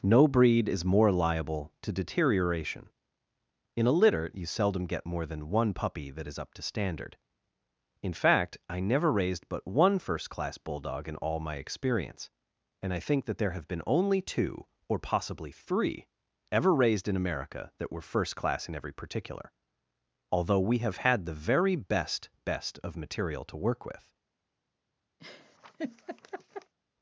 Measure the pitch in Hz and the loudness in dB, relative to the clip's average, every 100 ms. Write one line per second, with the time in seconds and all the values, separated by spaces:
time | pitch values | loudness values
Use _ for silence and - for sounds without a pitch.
0 | 98 117 151 131 127 117 104 92 90 101 | 8 8 8 8 8 6 2 0 4 6
1 | 110 90 85 82 78 78 73 _ - 92 | 6 4 2 0 -2 -6 -6 _ -6 -4
2 | 92 - 151 98 87 85 78 - - _ | -4 0 2 2 2 0 -4 -8 -14 _
3 | _ _ _ _ _ _ _ - 117 160 | _ _ _ _ _ _ _ 2 2 6
4 | 214 90 80 - 85 - 101 92 90 87 | 6 4 -4 -6 -6 0 0 0 -2 -4
5 | 85 85 78 78 78 104 113 95 104 - | -4 -4 -4 -6 -2 0 0 0 -4 -4
6 | 69 71 73 73 71 - - 113 98 80 | -10 -10 -10 -8 -10 -10 -8 -4 -2 -4
7 | - - _ _ _ _ _ _ _ _ | -8 -14 _ _ _ _ _ _ _ _
8 | 95 87 160 143 90 - - 90 95 135 | -6 0 2 2 0 -8 -8 -4 0 2
9 | 165 107 92 90 - 82 - 120 185 196 | 2 2 2 -2 -6 -8 -2 2 4 2
10 | - 82 - - 73 - - 73 71 67 | -2 -4 -4 -6 -8 -8 -8 -6 -6 -8
11 | 76 76 80 80 78 73 - - 131 113 | -8 -6 -6 -4 -6 -8 -10 -6 0 0
12 | 71 - - _ _ _ _ _ 98 90 | -2 -10 -18 _ _ _ _ _ -6 -4
13 | - 147 123 98 101 85 - 85 - 143 | 0 -2 0 -2 -2 -2 -6 -6 0 0
14 | 202 196 - - 82 - - _ _ 104 | 2 0 -2 -2 -2 -4 -16 _ _ -4
15 | - 104 - 82 78 - - 196 165 - | 0 -2 -2 -10 -10 -12 -4 -2 0 -4
16 | - _ _ _ _ 107 175 151 120 107 | -12 _ _ _ _ 2 4 6 6 4
17 | 104 92 92 73 71 67 50 _ - 85 | 2 0 0 -2 -6 -10 -12 _ -6 -6
18 | - 113 90 - 78 67 - 78 73 - | -2 -2 -2 -2 -2 -2 -4 -8 -8 -10
19 | - - - - - _ _ _ _ _ | -8 -8 -8 -14 -14 _ _ _ _ _
20 | _ _ _ 92 85 98 95 120 113 - | _ _ _ -2 2 2 4 2 0 0
21 | 127 120 85 78 85 139 196 180 - 98 | 0 0 -2 -4 0 2 2 0 0 0
22 | 78 - - _ - 85 - - 87 82 | 0 -6 -10 _ -6 -6 -6 -8 -8 -6
23 | 76 - 90 71 65 78 101 123 - - | -8 -4 -4 -4 -8 -2 -2 -2 -8 -14
24 | _ _ _ _ _ _ _ _ _ _ | _ _ _ _ _ _ _ _ _ _
25 | _ _ - - - _ - _ 311 - | _ _ -20 -20 -20 _ -20 _ -10 -10
26 | - - - 381 _ 392 _ _ _ _ | -16 -16 -14 -16 _ -16 _ _ _ _